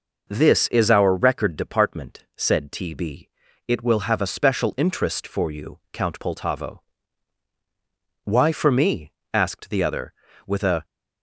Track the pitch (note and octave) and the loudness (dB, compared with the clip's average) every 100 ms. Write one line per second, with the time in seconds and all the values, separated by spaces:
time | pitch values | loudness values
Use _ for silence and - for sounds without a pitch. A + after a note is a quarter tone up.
0 | _ _ _ G#2 D3+ G#2+ - A#2 G#2+ G#2+ | _ _ _ 2 4 4 2 2 4 6
1 | G2 F#2 B2 C3 G2+ D#2+ F2+ - G#2+ - | 4 4 2 2 -2 -2 -4 0 0 0
2 | C#2 - _ - - E2+ D2 - F2 D2+ | -12 -16 _ -8 0 0 -2 -8 -8 -6
3 | E2 C#2+ _ _ _ _ - A#2 A#2+ A2 | -8 -8 _ _ _ _ -4 -2 0 0
4 | F#2+ A2 G2 - C3+ C3 A2 - F3 - | 0 -2 -2 0 0 2 -2 0 -2 0
5 | E2 - - - E2 D2+ D#2 D2+ _ - | -2 -4 -6 -2 -2 -4 -10 -14 _ -4
6 | F2+ - F#2 E2 F2 D2+ D2+ - _ _ | -4 -2 -6 -4 -4 -4 -6 -10 _ _
7 | _ _ _ _ _ _ _ _ _ _ | _ _ _ _ _ _ _ _ _ _
8 | _ _ - A2 D#3 - D3+ B2 F3+ G#2 | _ _ 0 2 2 2 2 2 0 -2
9 | D2 _ _ G#2+ F#2 - - G2+ E2 C#2+ | -8 _ _ -2 -2 -4 -6 -2 0 -2
10 | C#2 _ _ _ - G2 G2 E2+ - _ | -8 _ _ _ -6 0 0 0 -4 _
11 | _ _ | _ _